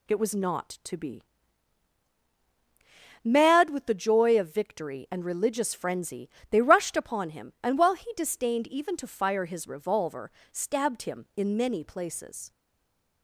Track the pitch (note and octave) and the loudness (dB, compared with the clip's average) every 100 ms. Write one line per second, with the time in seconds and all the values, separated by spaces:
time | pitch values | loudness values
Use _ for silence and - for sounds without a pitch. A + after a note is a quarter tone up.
0 | _ G#3 G#3+ G3+ F#3 D#3+ - - - E3+ | _ -2 0 0 -2 -4 -8 -16 -12 -8
1 | D3+ A2+ _ _ _ _ _ _ _ _ | -8 -10 _ _ _ _ _ _ _ _
2 | _ _ _ _ _ _ _ _ _ - | _ _ _ _ _ _ _ _ _ -20
3 | - - A3+ C#4 D#4+ E4+ E4 C#4+ - G3 | -20 -8 2 6 8 8 6 0 -2 -2
4 | A3 A3 A#3 A3+ E3+ G#3 G3+ - D3+ C3+ | 4 6 6 4 2 -4 -4 -8 -10 -10
5 | - F#3 F3 F3 A3 A3+ G3 - F3+ F#3 | -8 -6 -4 0 0 0 -4 -4 -4 -4
6 | E3+ B2 B2 - - G#3+ B3 F#4 - D#4+ | -6 -10 -14 -20 0 2 6 4 4 -6
7 | - A3 E3+ D#3 G#2+ _ A#3+ C4+ F4 F#4 | -4 -6 -6 -10 -16 _ -4 4 2 2
8 | A#4+ G#4+ D#4+ - A#3+ A#3 A3+ C4+ D4+ F4 | -8 -8 -6 -4 -2 -2 -4 -8 -6 -8
9 | A#3 - G3 G3 F3 F3 - C3+ F#3 G#3+ | -10 -4 -2 -2 -4 -8 -10 -10 -2 -2
10 | E3 B2+ G#2 _ _ - - C#4 C#4+ A#3 | -2 -6 -14 _ _ -10 -4 -2 -2 -2
11 | - B2 - - G3+ G#3 B3 F#3+ D3 - | -8 -10 -10 -4 -2 0 -2 -4 -8 -8
12 | F3 - - - - _ _ _ _ _ | -8 -8 -14 -16 -18 _ _ _ _ _
13 | _ _ | _ _